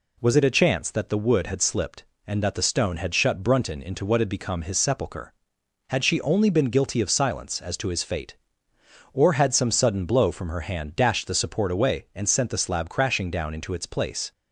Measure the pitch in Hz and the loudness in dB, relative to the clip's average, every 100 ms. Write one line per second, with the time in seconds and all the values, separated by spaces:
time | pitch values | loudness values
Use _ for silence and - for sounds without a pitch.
0 | _ _ 120 135 139 - 175 90 - 110 | _ _ 4 6 4 4 4 2 -2 -6
1 | - 107 110 107 - 92 - 104 80 - | -2 -2 2 2 0 -2 -2 0 -4 -8
2 | _ _ - 104 101 92 90 - 104 82 | _ _ -6 0 0 0 -2 0 0 0
3 | 87 - 131 92 101 131 - 73 76 92 | -2 0 0 0 2 2 0 -8 -8 -6
4 | 101 113 107 98 - 90 80 92 - 135 | 0 0 0 -4 -4 -4 -4 -2 -2 -2
5 | 82 73 58 _ _ _ _ _ _ 135 | -6 -10 -14 _ _ _ _ _ _ -2
6 | - 165 - 190 214 160 131 131 135 123 | 0 0 2 4 4 4 4 2 2 0
7 | 98 - 139 69 62 - 90 85 98 87 | 0 0 0 -2 -8 -10 -8 -6 -4 -4
8 | - 85 64 - _ _ _ _ _ - | -4 -6 -6 -20 _ _ _ _ _ -20
9 | - 131 165 143 139 - 123 - 123 98 | -10 2 4 6 2 4 2 2 2 2
10 | 85 123 98 - 87 87 80 87 76 80 | 0 4 2 0 -6 -6 -4 -6 -6 2
11 | 120 101 - 90 - - 98 90 127 76 | 2 2 -4 -4 -2 -2 -2 2 0 0
12 | - - 98 - 120 110 - 85 82 - | -6 -6 -2 0 -2 -4 -2 -4 -4 -2
13 | 131 - 92 85 78 78 - 87 - - | 0 0 -2 -2 -4 -6 -6 -6 -6 -4
14 | 82 - - _ _ | -4 -6 -10 _ _